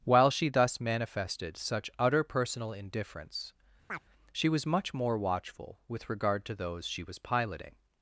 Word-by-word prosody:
While 125 Hz, +2 st, +9 dB
she 160 Hz, +3 st, +2 dB
thus 125 Hz, -2 st, +4 dB
manifested 115 Hz, -5 st, -3 dB
such -, -, -3 dB
utter 130 Hz, +6 st, +5 dB
personal 125 Hz, -5 st, -2 dB
indifference, 100 Hz, 0 st, -7 dB, 0.8 s
she 160 Hz, -, +3 dB
was 155 Hz, -2 st, +1 dB
much 175 Hz, +4 st, +1 dB
more 120 Hz, -4 st, 0 dB
watchful 95 Hz, -3 st, -4 dB
with 115 Hz, -1 st, -8 dB
regard 100 Hz, -2 st, +1 dB
to 115 Hz, -, -5 dB
those 85 Hz, -3 st, -6 dB
she 90 Hz, -, -4 dB
was 90 Hz, +2 st, -12 dB
piloting. 120 Hz, -3 st, -2 dB
115 Hz, 150 wpm, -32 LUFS, 100-125 Hz, 0.8 s, While